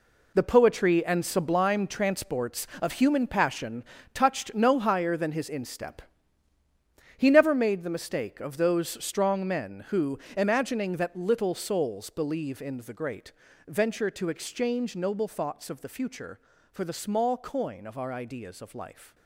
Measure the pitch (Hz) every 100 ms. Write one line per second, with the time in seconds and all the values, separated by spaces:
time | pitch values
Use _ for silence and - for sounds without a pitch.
0 | _ _ _ - 180 247 233 - 190 170
1 | 165 175 165 190 156 175 190 208 196 -
2 | 196 190 - 131 120 - - - - -
3 | 262 294 240 202 151 - 117 117 - -
4 | - - 269 - - 214 233 277 220 185
5 | 170 165 160 156 139 143 120 - 76 -
6 | - _ _ _ _ _ _ _ _ _
7 | - - 262 294 311 277 220 196 175 165
8 | - 160 104 - 147 139 170 175 165 -
9 | - - 196 196 185 175 101 98 - 202
10 | 143 135 - - 202 240 262 240 196 170
11 | 175 185 180 233 196 165 - 196 135 101
12 | - - 147 160 147 127 143 127 117 113
13 | 156 104 - _ - - - 160 226 -
14 | 202 - 175 156 - - 240 240 240 180
15 | 185 208 214 - 147 - - 143 139 -
16 | 262 - - - _ _ _ - 175 165
17 | - 214 240 247 - 277 180 95 107 110
18 | 127 127 120 127 95 90 110 120 90 -
19 | - _